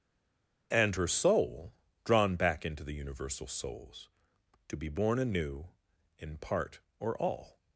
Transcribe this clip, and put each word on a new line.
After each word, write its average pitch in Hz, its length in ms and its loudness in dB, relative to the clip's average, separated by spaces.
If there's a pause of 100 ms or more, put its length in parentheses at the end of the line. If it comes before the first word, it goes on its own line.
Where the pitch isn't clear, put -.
(720)
"And 107 240 4
her 90 140 2
soul?" 95 680 2 (300)
"Drawn 104 320 6
back 85 280 2
into 78 200 -6
the 73 100 -6
Universal 67 540 -6
souls, - 600 -10 (600)
to - 100 -6
be 76 120 -6
born 104 280 2
anew, 85 520 -2 (500)
in 76 180 -8
part - 440 -4 (180)
or 110 180 -4
all." - 420 -4 (160)